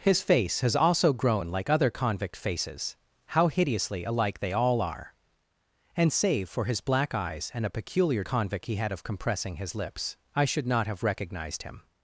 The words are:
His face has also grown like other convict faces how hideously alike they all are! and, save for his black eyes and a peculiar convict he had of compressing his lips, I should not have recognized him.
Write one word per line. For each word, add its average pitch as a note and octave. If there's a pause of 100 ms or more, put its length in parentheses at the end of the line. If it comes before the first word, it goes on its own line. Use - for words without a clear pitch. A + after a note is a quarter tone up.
His F#3+
face A#2
has A#2
also D#3+
grown A2
like F#2+
other C#3+
convict G2+
faces - (300)
how E3+
hideously A#2
alike G#2+
they F#2+
all A#2+
are! E2 (840)
and, E3
save B2
for A2
his A2
black C3+
eyes E2+
and A2+
a G2+
peculiar C3+
convict G2+
he A2
had G#2+
of F#2+
compressing G2
his F#2
lips, - (200)
I C#3+
should C3+
not A#2+
have G#2
recognized F2+
him. - (220)